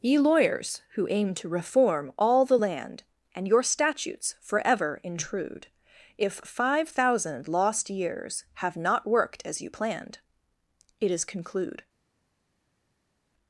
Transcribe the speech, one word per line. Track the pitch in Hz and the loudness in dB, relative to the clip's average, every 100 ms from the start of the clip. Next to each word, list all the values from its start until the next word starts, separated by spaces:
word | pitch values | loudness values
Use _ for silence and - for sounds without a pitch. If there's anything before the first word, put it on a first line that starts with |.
Ye | 233 285 | 4 4
Lawyers, | 285 320 226 - - - _ | 6 6 4 0 -6 -10 _
who | - 185 | -4 0
aim | 202 202 | 0 0
to | 175 170 | -4 -4
reform | 170 165 262 240 151 139 - | -6 2 4 4 2 -4 0
all | 214 254 | 4 6
the | 262 | 6
land, | 254 208 147 - - _ _ _ | 4 4 -2 -10 -16 _ _ _
And | 180 190 | -8 2
your | 226 | 4
statutes | - - 302 285 - - - - | 4 0 0 0 -8 -6 -8 -10
forever | - 208 - 233 156 - | -4 0 2 2 0 -4
intrude, | 180 170 - 196 156 - - _ _ _ - - | -8 -8 -6 -6 -8 -12 -18 _ _ _ -20 -4
If | 196 | -4
five | - - - 247 294 320 | -4 -10 -2 0 0 0
thousand | - 254 233 165 131 151 | 0 2 2 -2 -6 -2
lost | 170 202 214 - | 2 2 0 -4
years | 196 175 - - - _ | -4 -4 -4 -10 -12 _
have | - 180 165 | -6 -6 -2
not | 170 233 214 | -2 -2 2
worked | 233 - - | 2 2 -6
as | - 156 | -10 -10
you | - | -10
planned, | - 214 170 - - _ _ _ _ _ _ _ _ | -6 -6 -6 -12 -20 _ _ _ _ _ _ _ _
It | 202 | -2
is | 175 | -2
conclude. | - 180 170 190 180 - _ _ _ _ _ _ _ _ _ _ _ _ _ _ _ _ | -4 -8 -8 -6 -6 -8 _ _ _ _ _ _ _ _ _ _ _ _ _ _ _ _